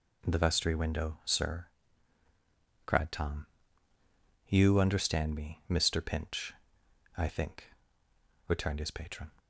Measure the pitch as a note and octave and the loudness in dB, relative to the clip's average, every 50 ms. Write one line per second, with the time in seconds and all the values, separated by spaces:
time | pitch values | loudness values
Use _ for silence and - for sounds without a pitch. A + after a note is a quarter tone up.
0 | _ _ _ _ - F2+ E2 D#2+ E2+ E2 - - - E2 D#2+ D#2 E2 D#2+ D#2+ D#2 | _ _ _ _ -2 0 2 4 2 2 2 2 0 0 0 0 0 -2 -2 -2
1 | D#2 D#2+ D#2 - _ - - - D#2 D#2 D#2+ E2+ E2+ _ _ _ _ _ _ _ | -4 -4 -6 -10 _ -4 -2 -2 -2 -4 -4 -8 -10 _ _ _ _ _ _ _
2 | _ _ _ _ _ _ _ _ _ _ _ _ _ _ _ _ _ - - C#2 | _ _ _ _ _ _ _ _ _ _ _ _ _ _ _ _ _ 0 0 0
3 | D#2+ - - - D#2 D2 D2 D2 D2+ _ _ _ _ _ _ _ _ _ _ _ | 0 0 -4 -6 -6 -4 -6 -8 -10 _ _ _ _ _ _ _ _ _ _ _
4 | _ _ _ _ _ _ _ _ _ - G2+ F#2+ G2 G2 G2 G2+ F#2+ F#2+ G2 F#2 | _ _ _ _ _ _ _ _ _ 2 6 6 6 8 6 6 4 4 2 0
5 | - - - D#2+ D#2 D#2 D2+ D2+ D2+ D#2 D#2+ - _ - F2+ E2 - - - F2 | 0 0 0 0 0 -2 -4 -6 -6 -10 -12 -14 _ -2 0 2 2 2 0 -2
6 | - - - D#2 - - - - - - - - _ _ _ _ _ _ _ _ | -2 -2 -4 -4 -4 -6 -8 -8 -8 -10 -14 -18 _ _ _ _ _ _ _ _
7 | _ _ - - E2 D#2 - - F2 E2 - - - - - _ _ _ _ _ | _ _ -4 -4 -4 -2 -2 -4 -6 -6 -8 -16 -20 -20 -20 _ _ _ _ _
8 | _ _ _ _ _ _ _ _ _ - E2+ - - D#2+ D2 D2 D2+ - - - | _ _ _ _ _ _ _ _ _ -2 -2 -2 0 -4 -4 -4 -6 -6 -8 -8
9 | D#2 - - - C#2+ - _ - _ | -10 -10 -10 -12 -12 -14 _ -20 _